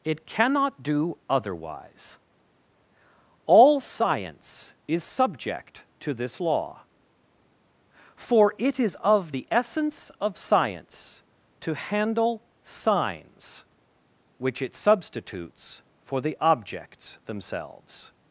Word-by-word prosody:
It 155 0 -4
cannot 275 +5 +1
do 150 +3 -1
otherwise; 95 -12 -5 1.3
all 280 +5 +9
science 265 - -4
is 165 +1 -1
subject 260 +8 -3
to 145 -3 -5
this 120 +1 -7
law. 170 -3 -2 1.3
For 215 -4 +4
it 265 +2 -1
is 225 -7 0
of 200 -7 +3
the 130 -2 -7
essence 300 +6 -1
of 205 -3 -2
science - - -1 0.4
to 160 - -3
handle 225 +6 -1 0.2
signs, 155 - -3 0.7
which 130 +1 -4
it 130 - -5
substitutes 140 - -2 0.2
for 135 -1 -5
the 155 +3 -4
objects 155 - -1
themselves. 105 -4 -10
175 Hz, 95 wpm, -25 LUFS, -, 1.3 s, all